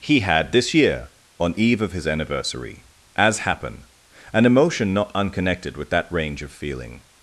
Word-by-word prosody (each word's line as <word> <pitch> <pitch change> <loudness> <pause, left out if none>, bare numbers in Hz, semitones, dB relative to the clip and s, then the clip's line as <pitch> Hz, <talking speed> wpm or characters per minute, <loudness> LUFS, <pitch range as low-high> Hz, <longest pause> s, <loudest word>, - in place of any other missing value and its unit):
He 145 -3 +4
had 80 -5 +1
this 125 0 +3
year, 160 - +3 0.3
on 85 0 0
eve 115 +1 +3
of 105 -5 -2
his 90 -4 -8
anniversary, 75 -4 -4 0.3
as - - +4
happen, - - -5 0.5
an 110 +2 +5
emotion 125 - +4
not 105 +1 -1
unconnected 95 -2 -3
with - - -11
that - - 0
range 75 -4 -4
of 75 - -13
feeling. 65 -5 -11
95 Hz, 165 wpm, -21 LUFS, 80-115 Hz, 0.5 s, an